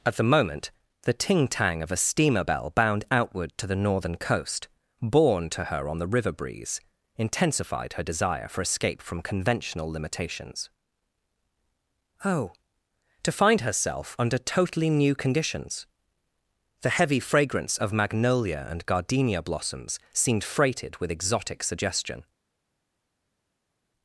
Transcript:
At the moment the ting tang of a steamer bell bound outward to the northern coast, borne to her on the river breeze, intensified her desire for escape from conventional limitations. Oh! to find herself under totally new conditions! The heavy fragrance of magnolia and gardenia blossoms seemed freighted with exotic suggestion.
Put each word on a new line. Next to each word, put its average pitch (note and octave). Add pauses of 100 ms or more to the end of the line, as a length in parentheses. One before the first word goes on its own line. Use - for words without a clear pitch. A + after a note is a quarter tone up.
At -
the A#2+
moment A2+ (320)
the B2
ting E3
tang F2
of D#2
a F2+
steamer C3+
bell D2
bound G#2+
outward G#2
to F#2+
the F#2+
northern F#2+
coast, - (340)
borne A2
to F2
her C#2+
on D#2+
the F2
river G#2
breeze, A1+ (380)
intensified A2
her E2+
desire D#2+
for -
escape -
from E2+
conventional F#2
limitations. - (1500)
Oh! D#3+ (720)
to E3
find G#3
herself D#2
under B2
totally E3
new C#3+
conditions! - (960)
The B2+
heavy C#3+
fragrance B2+
of G#2+
magnolia A2
and E2
gardenia F#2+
blossoms D2 (140)
seemed A2
freighted -
with E2+
exotic F#2+
suggestion. - (1800)